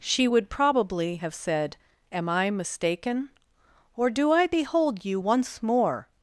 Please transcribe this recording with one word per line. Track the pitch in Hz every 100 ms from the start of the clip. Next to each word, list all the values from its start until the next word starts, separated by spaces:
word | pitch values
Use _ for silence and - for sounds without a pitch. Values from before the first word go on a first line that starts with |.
she | - -
would | 247 233 202
probably | - 285 262 190 180 170
have | 175 170
said: | - - 156 151 - _ _ _
"Am | 180 170
I | 175 196
mistaken, | 202 170 - 170 175 247 247 277 _ _ _ _ _ _
or | - 247
do | 226 294
I | 320
behold | 359 330 277 330 311 196 196
you | 190
once | 190 254 247 -
more | 220 247 196 120 - _